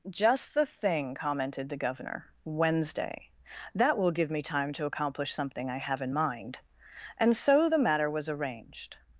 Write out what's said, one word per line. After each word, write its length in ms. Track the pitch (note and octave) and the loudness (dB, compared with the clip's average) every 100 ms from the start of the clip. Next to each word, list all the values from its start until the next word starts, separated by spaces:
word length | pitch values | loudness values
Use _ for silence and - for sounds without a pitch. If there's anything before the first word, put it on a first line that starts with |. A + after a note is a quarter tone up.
| - | -8
"Just 460 | - G#3+ C4+ - | 2 4 4 2
the 100 | D4 | 0
thing," 480 | D4 - G3+ D#3+ C3+ | -2 0 0 0 -2
commented 560 | F3+ D3+ C#3+ C3+ C#3 C3+ | -4 -2 0 -2 -4 -6
the 80 | C#3 | -4
governor. 480 | B2+ C3 - - - - | -4 -4 -8 -8 -10 -14
"Wednesday. 840 | D#3+ D#3 D#3+ D#3+ D3+ - - - - - - - - | -8 0 2 2 0 -4 -6 -8 -16 -20 -20 -16 -10
That 240 | F#3+ C4 B3 | 0 2 4
will 100 | F#3 | 2
give 220 | E3 D3+ | 2 0
me 100 | D#3 | -2
time 320 | C#3+ D3 C#3+ | -2 -2 -2
to 120 | D3 | -2
accomplish 500 | D3 - D3 C#3 C#3+ | -4 -2 -4 -2 -4
something 360 | - C#3 - B2+ | -2 -4 -4 -6
I 100 | A#2 | -4
have 220 | - C3+ | -4 -4
in 140 | C3 | -2
mind." 460 | C#3+ D#3 A#2+ G2 - _ _ - - - - | 0 0 -2 -10 -14 _ _ -20 -18 -18 2
And 180 | A3+ A#3 | 4 6
so 320 | - C#4+ E4 | 6 6 6
the 120 | D#4 | 4
matter 320 | G3+ D3+ D3+ | 4 4 2
was 180 | D3+ D3 | 0 -2
arranged. 680 | D3 C#3+ A#2 - - - - _ | -4 -4 -6 -14 -16 -16 -18 _